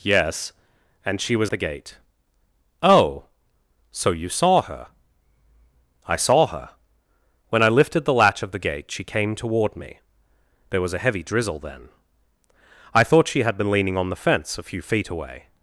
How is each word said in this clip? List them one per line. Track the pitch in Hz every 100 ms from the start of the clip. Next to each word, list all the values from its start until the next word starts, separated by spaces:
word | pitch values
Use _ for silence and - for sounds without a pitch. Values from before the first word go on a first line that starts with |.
"Yes. | 101 98 80 - - _ _ _ _ _
And | - 98
she | -
was | 117 107
the | 101
gate." | 87 73 - - _ _ _ _ _ _ _ _
"Oh! | 180 190 82 69 _ _ _ _ _ _ _
So | - 107
you | 82 90
saw | - 180 180
her?" | - 67 60 _ _ _ _ _ _ _ _ _ _ _ -
"I |
saw | 85 - 135 160
her. | 73 62 _ _ _ _ _ _ _ _
When | 110
I | 113
lifted | 117 156 170
the | 151
latch | 123 104 -
of | 101
the | 98
gate, | 90 73 -
she | -
came | 98 110 104
toward | 110 117 113 104
me. | - - - _ _ _ _ _ _ _
There | 95
was | 90
a | 87
heavy | 120 101
drizzle | 78 104 98 78
then. | 73 67 - _ _ _ _ _ _ _ _ - -
I | 113
thought | 117 160 156
she | 143
had | 117 101
been | 104
leaning | 101 95 92
on | 92
the |
fence | 92 170 117 - -
a |
few | - 95
feet | - 113 95
away. | 85 67 64 _ _